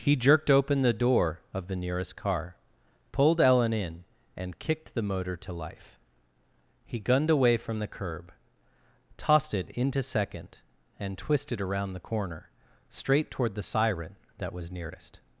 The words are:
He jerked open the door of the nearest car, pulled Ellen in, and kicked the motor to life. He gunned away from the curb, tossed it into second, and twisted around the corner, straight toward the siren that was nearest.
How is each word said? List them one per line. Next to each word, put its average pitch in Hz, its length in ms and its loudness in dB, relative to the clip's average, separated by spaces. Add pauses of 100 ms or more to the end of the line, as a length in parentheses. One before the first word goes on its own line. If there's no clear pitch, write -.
He 143 120 4
jerked 135 340 4
open 139 320 4
the 123 120 4
door 107 500 2 (100)
of 92 140 -6
the 95 80 -4
nearest 90 400 -4
car, 87 400 -2 (560)
pulled 156 280 2
Ellen 127 320 4
in, 87 320 -4 (320)
and 90 220 -6
kicked - 380 -6
the 113 80 0
motor 92 340 -2
to - 160 -10
life. 82 460 -10 (840)
He - 140 -8
gunned 127 320 2
away 131 280 4
from 110 200 -4
the 107 100 -2
curb, 85 440 -8 (840)
tossed - 380 2
it 90 160 -2
into 131 320 0
second, 98 600 -4 (380)
and 98 200 -6
twisted 131 420 -2
around 98 320 -2
the 92 60 -8
corner, 92 500 -6 (400)
straight 143 400 0
toward 117 240 -2
the 101 80 -6
siren 95 540 -2 (240)
that 90 140 -4
was 87 180 -6
nearest. 85 480 -10 (220)